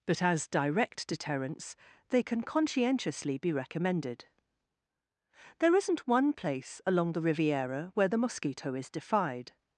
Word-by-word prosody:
But 175 Hz, -1 st, 0 dB
as 175 Hz, -4 st, +2 dB
direct 145 Hz, -3 st, 0 dB
deterrents 150 Hz, -4 st, -5 dB, 0.3 s
they 250 Hz, -2 st, +4 dB
can 230 Hz, 0 st, -2 dB
conscientiously 245 Hz, -, 0 dB
be 170 Hz, +4 st, -1 dB
recommended. 150 Hz, -2 st, -3 dB, 1.3 s
There 335 Hz, +1 st, +6 dB
isn't 380 Hz, -7 st, +2 dB
one 260 Hz, +4 st, +5 dB
place 140 Hz, -, -6 dB
along 175 Hz, -3 st, +2 dB
the 170 Hz, -, -2 dB
Riviera 150 Hz, -1 st, 0 dB
where 195 Hz, -3 st, +4 dB
the 230 Hz, -, 0 dB
mosquito 150 Hz, -, -2 dB
is 130 Hz, +1 st, -7 dB
defied. 160 Hz, -, -2 dB
170 Hz, 130 wpm, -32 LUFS, 145-230 Hz, 1.3 s, There